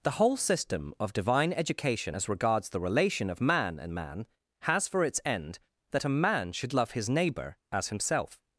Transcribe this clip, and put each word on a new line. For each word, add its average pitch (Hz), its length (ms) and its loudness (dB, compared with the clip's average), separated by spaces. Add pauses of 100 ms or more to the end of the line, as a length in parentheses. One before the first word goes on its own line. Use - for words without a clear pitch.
The 147 80 2
whole 233 240 4
system 82 640 -2
of 104 140 -2
divine 131 400 2
education 123 640 -2
as 90 160 -4
regards 110 400 2
the 92 120 -4
relation 104 500 2
of 87 100 -6
man 123 380 2
and 82 160 -6
man, 85 320 -6 (360)
has 175 260 0
for 185 160 2
its - 200 -2
end 87 340 -4 (340)
that 143 120 0
a 143 40 0
man 143 420 0
should 123 220 -6
love 123 200 2
his 113 160 -2
neighbour 135 480 0 (140)
as 98 180 0
himself. 104 520 -2 (180)